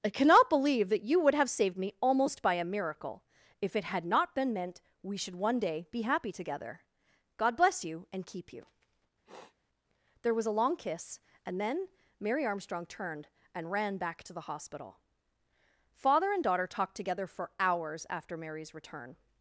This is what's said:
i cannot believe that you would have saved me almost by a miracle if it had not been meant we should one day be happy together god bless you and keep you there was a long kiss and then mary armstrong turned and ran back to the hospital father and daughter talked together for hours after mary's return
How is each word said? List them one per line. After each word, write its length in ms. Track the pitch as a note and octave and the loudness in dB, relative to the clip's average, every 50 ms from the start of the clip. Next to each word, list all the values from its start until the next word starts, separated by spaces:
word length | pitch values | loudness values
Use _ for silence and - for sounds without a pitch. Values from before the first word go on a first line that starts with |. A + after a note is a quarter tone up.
| - | -4
i 60 | G#3+ | -4
cannot 400 | - - C4+ D4+ E4+ A4+ C5 - | 0 4 6 10 10 10 10 8
believe 400 | D#4+ C#4 C4+ D4 C#4 A#3+ G3+ F#3 | 4 2 4 2 2 2 2 2
that 140 | G#3+ F#3+ F#3+ | 2 0 2
you 160 | A3 D#4 F#4 | 2 2 4
would 160 | D#4+ C#4+ C4+ | 6 4 4
have 140 | D4 C#4 B3 | 4 2 2
saved 280 | - - G#3+ F#3+ F3+ | 2 0 0 0 2
me 160 | F#3 F#3+ G3+ - _ | -2 -4 -4 -2 _
almost 400 | - B3+ C4+ C4 C4+ - - - | 2 4 4 4 2 2 0 0
by 140 | - G3 F3+ | 0 2 2
a 100 | F3 E3+ | 2 0
miracle 580 | F3 G3 G#3 F#3 D#3+ D3+ _ - C#3 - - _ _ _ _ _ _ _ _ | -2 -2 -2 -2 -4 -6 _ -8 -10 -10 -10 _ _ _ _ _ _ _ _
if 140 | - F#3 - | -6 -2 -2
it 80 | G#3+ E3+ | -4 -4
had 200 | - G3 F3+ E3 | -2 -4 -4 0
not 300 | E3+ G#3 C#4 F4+ - _ | 2 2 2 2 2 _
been 180 | C#4 C4+ C4 | -2 -2 0
meant 300 | A3 F#3+ F3+ F3+ F3+ - _ _ _ _ - | -2 -2 -4 -6 -8 -14 _ _ _ _ -10
we 120 | F#3+ G3+ | -8 -6
should 200 | F#3+ - G3 F3+ | -6 -8 -8 -6
one 260 | F3+ G3 A3 B3+ B3 | -2 0 0 2 2
day 280 | G#3+ E3+ D#3 D#3+ E3+ _ | 0 -2 -2 -4 -8 _
be 100 | - A#3 | -6 -4
happy 300 | G#3+ A#3 C#4+ E4+ - G#3 | -2 0 -2 -2 -2 -6
together 480 | F3 - F3 F3+ C#3+ - - A#2 - - _ _ _ _ _ _ _ _ _ _ _ | -8 -8 -8 -6 -6 -8 -8 -12 -14 -16 _ _ _ _ _ _ _ _ _ _ _
god 180 | - A3 A#3+ A#3 | 0 0 0 4
bless 300 | C#4 F4 G4 F4+ - - | 6 4 4 4 0 -8
you 240 | D#3+ D#3+ E3 F3 _ | -8 -8 -10 -12 _
and 140 | - F#3+ F3+ | -8 -8 -8
keep 260 | - - F3 - - | -8 -10 -12 -12 -12
you 140 | - A#2 - _ _ _ _ _ _ _ _ _ _ _ _ _ - - - - _ _ _ _ _ _ _ _ _ _ _ _ _ _ - | -16 -16 -16 _ _ _ _ _ _ _ _ _ _ _ _ _ -20 -20 -20 -20 _ _ _ _ _ _ _ _ _ _ _ _ _ _ 0
there 100 | A#3 A3+ | 0 0
was 120 | A3+ G#3+ | 2 0
a 120 | A3 G#3 | 0 2
long 180 | G#3+ A3+ C4+ F4 | 2 4 2 2
kiss 440 | - - F#3+ D#3+ E3+ - - - - _ _ _ _ _ | 0 -4 -6 -6 -6 -8 -14 -16 -18 _ _ _ _ _
and 120 | - F3+ | -6 -4
then 300 | F#3 G#3 G#3+ C4+ F4+ F#4+ F4+ _ _ _ _ _ _ | -2 -2 -2 -2 -2 -4 -6 _ _ _ _ _ _
mary 240 | G3 G#3 A#3+ D#4 D4 | -2 -2 0 0 0
armstrong 420 | A3+ G3+ G3 - - F#3+ F3 F3 | -2 -2 -4 -6 -6 -6 -8 -6
turned 420 | _ - - G3+ F3 D#3 D3+ D3+ _ _ _ _ _ _ | _ -10 -8 -6 -6 -6 -8 -10 _ _ _ _ _ _
and 180 | F3+ E3 E3 | -10 -6 -4
ran 240 | F#3+ G#3 G#3+ G3+ G3 | -2 -2 0 -2 -2
back 280 | F#3 F3+ E3+ D#3+ - - | -2 -4 -6 -6 -8 -16
to 100 | - F3 | -12 -12
the 120 | E3+ D#3 | -10 -6
hospital 520 | - D3 D#3 - - - D3 C3+ G2 F#2+ _ _ _ _ _ _ _ _ _ _ _ _ _ _ _ _ _ _ _ _ | -6 -8 -8 -8 -12 -12 -12 -12 -14 -16 _ _ _ _ _ _ _ _ _ _ _ _ _ _ _ _ _ _ _ _
father 380 | _ - C4+ C#4 D#4+ F4+ G4 | _ 4 4 6 6 4 2
and 120 | G#4 F#4+ C#4+ | 0 0 2
daughter 240 | G#3+ F3+ F3+ F#3 | 2 2 2 0
talked 280 | F3+ - - F#3+ - _ | -2 -2 -2 -2 -2 _
together 300 | - F#3 F#3+ F3+ F#3 F#3+ | -8 -4 -4 -4 -4 -4
for 260 | F3 - - F3 - _ | -8 -6 -8 -8 -8 _
hours 480 | - F#3+ F#3 F3 F3 D#3+ D3+ D#3 E3 - - | 0 2 2 2 2 -2 -6 -8 -8 -8 -6
after 260 | - E3 - - E3+ | -8 -8 -6 -8 -10
mary's 380 | D#3+ D#3+ D#3 D#3 D#3 D#3 D#3 - | -10 -8 -8 -10 -10 -12 -12 -14
return 420 | D#3 - - - D3 A#2+ B2+ - _ _ _ _ _ | -16 -16 -14 -14 -12 -12 -14 -16 _ _ _ _ _